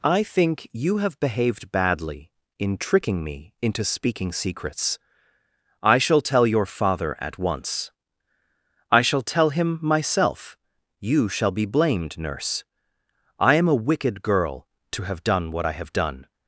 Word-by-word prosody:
I 190 +5 +3
think 170 -6 0
you 165 - -1
have 200 -4 -2
behaved 120 -7 -1
badly 85 -5 -1 0.3
in 100 -1 -2
tricking 105 - +1
me 75 +5 -11
into 110 -2 -1
speaking 95 -2 -2
secrets. 90 0 -3 0.9
I 110 +4 +7
shall 150 +3 +5
tell 125 -3 +4
your 110 -2 +2
father 95 -1 -1
at - - -7
once." - - -3 1.0
"I 115 +3 +8
shall 135 +2 +3
tell 155 +5 +2
him 165 +1 0
myself; 155 -1 0 0.4
you 115 0 +1
shall 100 +1 0
be 105 +3 -2
blamed, 115 - 0
nurse. 75 -5 -4 0.7
I - - +6
am 170 +3 +4
a 155 - +5
wicked 125 - -1
girl 90 -11 -1 0.3
to - - -4
have 95 -3 -7
done 85 -4 0
what 85 +1 -2
I 80 - -1
have 80 -1 -10
done. 70 -5 -3
110 Hz, 150 wpm, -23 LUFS, 90-150 Hz, 1.0 s, I